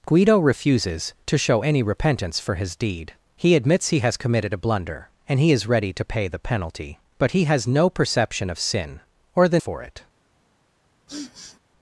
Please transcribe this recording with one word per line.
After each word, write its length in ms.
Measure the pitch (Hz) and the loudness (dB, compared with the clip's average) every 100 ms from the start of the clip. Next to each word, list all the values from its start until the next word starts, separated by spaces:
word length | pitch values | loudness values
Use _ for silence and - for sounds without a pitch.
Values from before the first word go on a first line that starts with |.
| - | 4
Guido 320 | 160 202 214 | 4 6 4
refuses 720 | 151 117 147 127 98 80 - - - | 4 2 2 2 0 -6 -8 -10 -2
to 100 | 151 | -2
show 240 | - 117 | 2 0
any 220 | 135 147 | 2 0
repentance 560 | 104 101 156 123 87 - | 0 0 0 0 -4 -6
for 160 | - | -4
his 200 | 87 95 | -4 -6
deed. 380 | - 113 85 78 _ _ | -4 -6 -6 -12 _ _
He 200 | _ 175 | _ 2
admits 340 | 165 120 185 - | 4 4 0 2
he 100 | 156 | 0
has 180 | 117 - | 0 -2
committed 360 | 117 117 101 | 0 0 0
a 40 | 95 | -4
blunder, 520 | 113 104 85 78 - _ - | -2 -2 -4 -12 -16 _ -4
and 100 | 135 | 2
he 120 | 165 | 4
is 160 | 131 101 | 2 2
ready 260 | 120 101 | 0 0
to 120 | - | -6
pay 220 | - - 95 | -6 -4 -4
the 120 | 87 | -6
penalty, 600 | - 117 82 - 73 - _ _ | -4 -4 -4 -8 -12 -14 _ _
but 140 | 131 | 0
he 140 | 185 | 2
has 220 | 151 147 120 | 2 0 2
no 220 | 139 180 | 2 2
perception 600 | - 123 - 110 - 95 | 2 0 0 -2 -4 -6
of 100 | 85 | -4
sin 420 | - 107 76 69 _ _ _ | -4 -4 -6 -14 _ _ _
or 120 | - 180 | 2 4
the 120 | 165 | 2
for 240 | - 92 | -2 -10
it. 220 | 123 - _ _ _ _ _ _ _ _ _ _ _ 294 262 - - _ _ _ | -12 -20 _ _ _ _ _ _ _ _ _ _ _ -14 -14 -16 -20 _ _ _